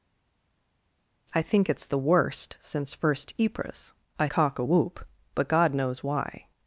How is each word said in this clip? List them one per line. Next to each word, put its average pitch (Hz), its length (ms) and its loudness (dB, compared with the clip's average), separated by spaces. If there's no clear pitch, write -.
"I 165 80 0
think 202 260 2
it's - 180 -2
the 139 120 -2
worst 139 600 0
since - 360 -6
First - 440 -2
Ypres," - 540 -4
I 147 100 0
cock 143 320 0
a 123 60 -2
whoop, 151 420 2
but 143 140 0
God 160 260 4
knows 131 300 -2
why." 139 420 -4